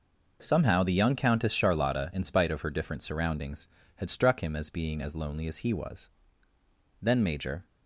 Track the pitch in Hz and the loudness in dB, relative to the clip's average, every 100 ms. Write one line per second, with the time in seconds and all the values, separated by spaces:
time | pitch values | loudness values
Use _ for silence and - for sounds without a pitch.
0 | _ _ _ _ - 160 135 92 92 90 | _ _ _ _ 2 4 6 4 4 4
1 | 113 135 127 113 110 - 101 80 69 69 | 2 2 2 2 0 2 2 2 0 0
2 | 69 95 90 92 82 76 80 76 - 78 | -4 -2 0 2 2 -2 -4 -4 -6 -6
3 | - 78 82 76 69 80 - _ _ _ | -4 -2 -2 -2 -6 -10 -14 _ _ _
4 | 92 - 127 127 80 76 76 85 80 78 | -6 2 2 2 -4 -4 -6 -4 -4 -4
5 | 71 78 76 76 80 - 117 95 69 - | -6 -6 -6 -4 -6 -4 -4 -4 -6 -12
6 | - _ _ _ _ _ _ _ _ _ | -18 _ _ _ _ _ _ _ _ _
7 | 107 123 95 73 65 76 - _ | 0 2 2 0 -4 -6 -10 _